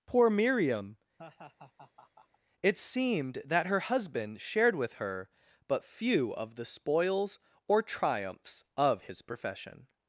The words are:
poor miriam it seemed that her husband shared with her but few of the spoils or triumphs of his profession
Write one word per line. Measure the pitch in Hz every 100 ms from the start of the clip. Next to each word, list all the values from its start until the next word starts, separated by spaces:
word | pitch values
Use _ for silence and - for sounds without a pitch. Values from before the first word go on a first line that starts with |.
poor | - 247 233
miriam | 208 233 254 151 107 98 107 _ _ 165 _ 151 _ 135 _ 135 - - - _ _ _ _
it | 190 196
seemed | - 247 254 202 131 127
that | 135 170 175
her | 196
husband | - 254 190 123 107 107
shared | - 214 240
with | 180 117
her | - 101 95 95 _ _ _ -
but | 131
few | - - 233 208 117
of | - 110
the | 117
spoils | 117 - - 156 180 190 202 - _ _ -
or | 214
triumphs | 214 - 160 113 95 92 - - - -
of | 143 104
his | - 92
profession | - - 104 98 - - 127 _